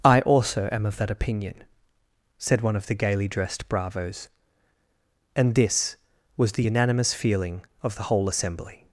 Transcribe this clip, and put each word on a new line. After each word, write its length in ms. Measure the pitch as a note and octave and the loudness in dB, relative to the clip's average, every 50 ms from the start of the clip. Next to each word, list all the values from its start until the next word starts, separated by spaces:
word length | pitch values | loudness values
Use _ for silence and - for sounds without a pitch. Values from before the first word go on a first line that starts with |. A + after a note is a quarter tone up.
| - | 8
"I 180 | C#3 B2+ C3 | 8 6 6
also 460 | C3+ - C#3+ C3+ A#2 - - G#2+ G2 G2+ | 6 6 4 4 4 0 -4 -4 -4 -2
am 160 | - A2 G#2+ | -4 -2 -2
of 100 | G#2 G2 | -4 -2
that 140 | - A2 G#2+ | -2 -4 -4
opinion," 520 | A2 - - - A2 G#2 G2+ F#2 - - - _ _ _ _ _ _ _ _ _ _ _ _ _ _ _ | -2 -2 -2 -2 -2 -4 -6 -8 -10 -14 -20 _ _ _ _ _ _ _ _ _ _ _ _ _ _ _
said 220 | - - C3 A2+ | 0 0 0 2
one 140 | A2+ A2 G#2+ | 2 0 -2
of 120 | G2+ - | -2 -2
the 80 | - A2+ | -4 -4
gaily 320 | G2+ A2 G#2 G2+ G2 G2+ | -2 0 0 0 0 -2
dressed 420 | G2 - G2+ F#2 F#2 - - - _ | -2 -2 -4 -4 -4 -6 -12 -6 _
Bravos; 600 | A2 G2 F#2 F#2 - F#2+ F2+ F2 F#2+ - - - _ _ _ _ _ _ _ _ _ _ _ _ _ _ _ _ _ _ _ _ _ | -4 -4 -4 -4 -6 -6 -8 -8 -10 -12 -18 -20 _ _ _ _ _ _ _ _ _ _ _ _ _ _ _ _ _ _ _ _ _
and 180 | - B2+ B2 A2+ | 0 2 4 4
this 420 | C3+ A#2 G#2 - - - - - _ _ _ _ _ _ _ _ | 4 4 4 2 -2 -2 -4 -8 _ _ _ _ _ _ _ _
was 160 | - B2 G#2+ | 0 0 0
the 100 | - - | 2 0
unanimous 540 | A#2+ A2 A2 A#2+ B2 B2 B2 A#2+ A#2+ - - | -2 0 2 2 2 2 2 2 0 -2 -2
feeling 520 | - - A#2 G2+ F#2+ F#2 F2 F2 F2+ - _ _ _ | -2 0 0 0 0 -2 -4 -6 -10 -12 _ _ _
of 140 | - A#2+ G#2 | -6 -6 -6
the 80 | - | -6
whole 260 | G#2+ - A#2 G2+ G2 | -2 0 0 2 2
assembly. 540 | F#2+ F#2 - - F#2 E2+ E2 E2 - - _ _ _ | 0 -2 -2 -4 -4 -6 -8 -10 -14 -16 _ _ _